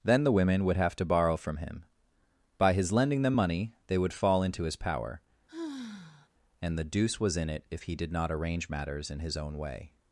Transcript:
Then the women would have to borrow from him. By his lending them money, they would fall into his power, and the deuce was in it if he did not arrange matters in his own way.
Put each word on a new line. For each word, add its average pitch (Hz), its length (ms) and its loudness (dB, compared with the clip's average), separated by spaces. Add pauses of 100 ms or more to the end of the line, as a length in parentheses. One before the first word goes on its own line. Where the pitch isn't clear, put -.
Then 123 200 4
the 143 80 4
women 95 340 4
would 90 120 2
have 90 180 2
to 95 100 -2
borrow 82 320 4
from 76 200 -6
him. 78 280 -10 (720)
By 95 160 6
his 92 180 0
lending 135 300 2
them 131 140 2
money, 98 400 2 (140)
they 92 100 0
would 90 160 0
fall 95 300 2
into 92 200 -2
his 80 120 -4
power, 62 460 -6 (1400)
and 82 160 -4
the 80 60 -4
deuce 101 360 -2
was 98 160 0
in 80 140 -2
it 76 200 -8
if 87 140 -10
he 85 120 -6
did 82 160 -6
not 82 200 -2
arrange 82 380 -4
matters 73 400 -8
in 73 100 -8
his 78 180 -6
own 76 200 -8
way. 71 340 -10 (200)